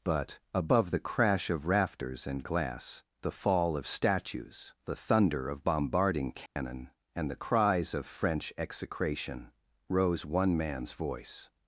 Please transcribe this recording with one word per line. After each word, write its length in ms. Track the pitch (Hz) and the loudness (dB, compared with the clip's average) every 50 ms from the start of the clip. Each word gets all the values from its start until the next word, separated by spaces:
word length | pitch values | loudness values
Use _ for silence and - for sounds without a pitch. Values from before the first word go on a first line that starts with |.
| _ | _
But 360 | 90 80 73 69 - - - _ _ - | 2 0 0 0 -4 -10 -18 _ _ -2
above 400 | 98 82 78 131 117 101 87 | -2 2 4 4 4 4 2
the 100 | 92 85 | 0 -2
crash 500 | - - - - 117 107 98 92 - - | -2 -2 2 4 4 4 4 2 2 -2
of 160 | 87 76 71 | -2 0 2
rafters 600 | 85 92 104 95 82 - - 67 65 65 64 - | 2 4 4 4 2 -2 -8 -6 -6 -6 -6 -6
and 160 | - 69 67 | -4 -4 -4
glass, 600 | 65 - 80 85 78 64 62 62 - - - - _ _ _ _ | -4 -2 0 0 0 -2 -4 -8 -10 -10 -12 -12 _ _ _ _
the 120 | - 80 | -6 -6
fall 440 | - - - 104 95 90 87 85 78 | -6 0 2 4 4 4 4 2 0
of 100 | 73 67 | -2 -4
statues, 880 | - - - - 107 98 92 - - - 62 57 55 - - - - - _ _ | -4 -4 0 2 2 2 2 -2 -6 -8 -8 -10 -10 -14 -16 -16 -16 -18 _ _
the 100 | - 80 | -8 -8
thunder 540 | - - - 117 110 107 82 73 67 65 69 | -8 0 2 4 6 6 4 4 0 -2 -4
of 160 | 73 71 _ | -6 -2 _
bombarding 680 | 90 80 76 73 65 60 90 98 98 87 76 67 64 | 0 2 2 0 2 2 2 2 2 2 0 -2 -4
cannon, 580 | - - - - _ 71 65 64 64 64 64 67 _ _ _ _ _ | -6 -10 -18 -8 _ -6 -6 -4 -6 -10 -12 -14 _ _ _ _ _
and 120 | 85 80 71 | -4 -2 -2
the 140 | 69 - | -4 -6
cries 500 | - - 123 113 107 104 95 90 82 - | -2 0 2 4 4 4 4 2 0 0
of 140 | - 73 67 | -2 -4 -4
French 460 | - - - - 90 80 76 - - - | -6 -6 -2 0 0 0 0 -2 -6 -6
execration, 920 | - 82 - - - - - - - 90 80 78 - - - 65 64 62 - _ _ _ _ _ _ _ _ | -6 -6 -6 -6 -8 -8 -8 -4 -2 -2 -2 -2 -4 -6 -8 -8 -10 -12 -16 _ _ _ _ _ _ _ _
rose 360 | 92 92 95 90 87 80 - | 2 2 2 2 2 0 -2
one 320 | 76 78 90 95 95 87 | -2 0 2 4 4 2
man's 360 | 80 78 78 71 65 62 - | 2 0 -2 -4 -4 -6 -8
voice. 560 | - - 82 73 64 60 - - - - - _ _ _ _ | -6 -6 -4 -4 -4 -6 -8 -12 -12 -12 -14 _ _ _ _